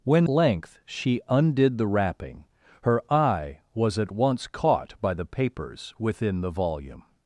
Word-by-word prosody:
When 160 +5 +5
length 135 - +1
she 125 -2 -2
undid 135 -2 +4
the 110 - +1
wrapping, 100 -4 -2 0.4
her 120 -1 +3
eye 85 - +2
was 115 -1 0
at 105 -3 -2
once 125 +5 0
caught - - 0
by 95 -2 -1
the 90 +1 -6
papers 130 +7 -6
within 110 -4 -2
the 90 0 -4
volume. 80 -7 -5
115 Hz, 150 wpm, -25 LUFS, 90-130 Hz, 0.4 s, When